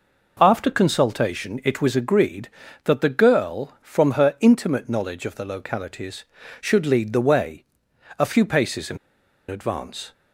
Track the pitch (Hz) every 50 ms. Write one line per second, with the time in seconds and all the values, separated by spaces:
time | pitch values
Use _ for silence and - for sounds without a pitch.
0 | _ _ _ _ _ _ _ - 170 185 226 - - 262 - - 196 151 - -
1 | 139 113 104 - 120 95 87 - - 98 101 - - 139 - - 147 127 117 131
2 | 120 - 196 208 156 90 85 98 107 - _ - - - - _ _ - 151 131
3 | - 151 131 - 214 240 247 160 98 85 82 104 139 - _ _ _ - - -
4 | 156 143 127 139 143 143 - _ - 233 240 - - 190 139 113 - - 117 110
5 | 98 92 87 87 - 107 - - 101 98 95 95 90 - - 104 92 87 - -
6 | 95 95 - - - _ _ _ - - - - - - 220 202 156 147 131 120
7 | 110 107 110 123 120 139 151 131 87 80 80 80 _ _ _ _ _ _ _ _
8 | _ - - - 151 - - 240 214 - 156 156 117 - - 90 80 - 95 90
9 | _ _ _ _ _ _ _ _ _ - 98 101 - 117 95 71 127 - - -
10 | - - _ _ _ _